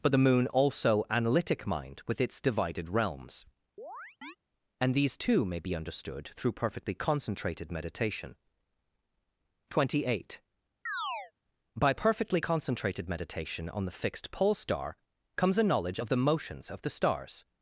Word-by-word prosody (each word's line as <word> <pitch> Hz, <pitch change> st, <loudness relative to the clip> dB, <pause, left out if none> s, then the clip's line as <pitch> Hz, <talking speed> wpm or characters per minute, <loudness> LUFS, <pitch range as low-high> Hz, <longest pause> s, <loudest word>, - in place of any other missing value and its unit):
But 145 Hz, -2 st, +3 dB
the 135 Hz, -, +6 dB
moon 130 Hz, -1 st, +6 dB
also 130 Hz, -5 st, +4 dB
analytic 120 Hz, +9 st, +2 dB
mind, 70 Hz, -4 st, -5 dB
with -, -, -2 dB
its -, -, 0 dB
divided 85 Hz, -1 st, 0 dB
realms; 90 Hz, -, -1 dB, 1.4 s
and 130 Hz, 0 st, +4 dB
these, 140 Hz, -1 st, +3 dB
too, 235 Hz, -, +3 dB
may 85 Hz, -2 st, -4 dB
be 90 Hz, -1 st, -3 dB
understood 80 Hz, 0 st, -6 dB
through -, -, 0 dB
perfectly -, -, -3 dB
concentrated 95 Hz, -, -2 dB
Meditation. 85 Hz, +6 st, -3 dB, 1.3 s
Twenty 145 Hz, 0 st, +2 dB
eight. -, -, -2 dB, 1.3 s
By -, -, +5 dB
perfectly 220 Hz, -4 st, +2 dB
concentrated 125 Hz, -, -1 dB
Meditation 85 Hz, -1 st, -5 dB
on 100 Hz, +2 st, -4 dB
the 90 Hz, -, -7 dB
fixed -, -, -3 dB
pole 200 Hz, +2 st, +3 dB
star 215 Hz, -, -2 dB, 0.4 s
comes 190 Hz, +2 st, +4 dB
a 225 Hz, -, +6 dB
knowledge 90 Hz, -, +1 dB
of 120 Hz, -, -3 dB
the 130 Hz, -, +2 dB
motions 145 Hz, +5 st, +1 dB
of -, -, -9 dB
the -, -, -3 dB
stars. -, -, 0 dB
120 Hz, 135 wpm, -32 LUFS, 90-150 Hz, 1.4 s, the